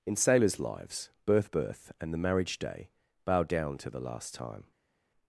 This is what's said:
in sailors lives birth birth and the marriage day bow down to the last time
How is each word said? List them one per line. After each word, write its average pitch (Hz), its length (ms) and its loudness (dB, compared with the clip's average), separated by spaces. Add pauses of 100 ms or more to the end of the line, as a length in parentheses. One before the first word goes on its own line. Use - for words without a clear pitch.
in 104 120 -2
sailors 117 440 4
lives 50 520 -8 (140)
birth 104 260 4
birth 65 420 -4 (100)
and 82 100 -4
the 82 60 -2
marriage 92 420 0
day - 300 -8 (340)
bow 90 200 4
down 78 340 -2
to - 120 -10
the 64 100 -8
last 60 340 -10
time 55 320 -12 (640)